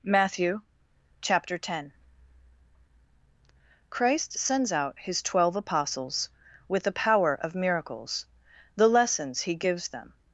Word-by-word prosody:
Matthew 195 -1 +2 0.6
Chapter 180 -2 +1
ten 160 -5 -6 2.0
Christ 265 +6 +1
sends 265 -4 +1
out 145 -4 -2
his 180 -2 -2
twelve 175 0 +2
apostles, 145 -8 -2 0.4
with 190 0 -1
the 200 - +1
power 200 -7 +4
of 165 +4 -7
miracles. 180 -3 -2 0.5
The 220 +2 +8
lessons 225 - +3
he 175 -3 -2
gives 175 0 -1
them. - - -14
180 Hz, 110 wpm, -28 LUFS, 160-200 Hz, 2.0 s, The